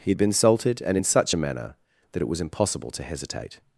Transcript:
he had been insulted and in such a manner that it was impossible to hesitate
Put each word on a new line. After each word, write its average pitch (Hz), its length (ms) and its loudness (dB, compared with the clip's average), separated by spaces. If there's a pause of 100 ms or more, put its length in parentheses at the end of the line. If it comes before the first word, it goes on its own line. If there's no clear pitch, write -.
he - 100 0
had 95 80 2
been 104 120 4
insulted 113 520 4
and 95 160 0
in 92 100 2
such - 300 2
a 90 40 2
manner 65 400 -4 (360)
that 85 100 -4
it 78 60 -2
was 80 140 -2
impossible 80 500 -2
to 69 120 -10
hesitate 67 560 -10 (180)